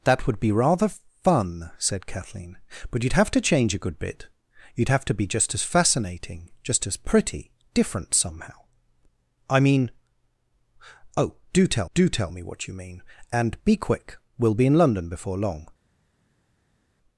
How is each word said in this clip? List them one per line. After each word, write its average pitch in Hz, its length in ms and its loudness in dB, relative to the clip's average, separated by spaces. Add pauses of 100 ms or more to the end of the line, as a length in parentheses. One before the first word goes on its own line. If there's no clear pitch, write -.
"That 131 220 2
would 120 140 -2
be 110 120 2
rather 165 380 2
fun," 90 880 -2
said - 300 -4
Kathleen. 90 500 -12 (320)
"But 117 140 -4
you'd 127 160 2
have 214 120 4
to 262 100 2
change 120 340 2
a 92 80 -8
good 87 160 -6
bit. - 300 -10 (460)
You'd 117 140 0
have 135 160 0
to - 80 -2
be 101 140 -2
just - 260 -2
as - 100 -4
fascinating, 90 880 -2 (140)
just - 240 -2
as 98 100 -6
pretty, - 540 0 (240)
different - 400 -2
somehow - 500 -4 (840)
I 135 140 4
mean" 135 300 4 (1300)
"Oh, 127 180 -2 (160)
do 185 140 6
tell 90 280 -2
do 175 140 4
tell 82 240 -4
me 90 100 -14
what - 240 -12
you 98 80 -12
mean, 92 300 -16 (260)
and 117 320 -2
be 214 140 4
quick. - 420 -4 (180)
We'll 110 200 2
be 127 100 4
in 143 80 6
London 110 340 4
before 92 300 -8
long." 85 300 -6 (1500)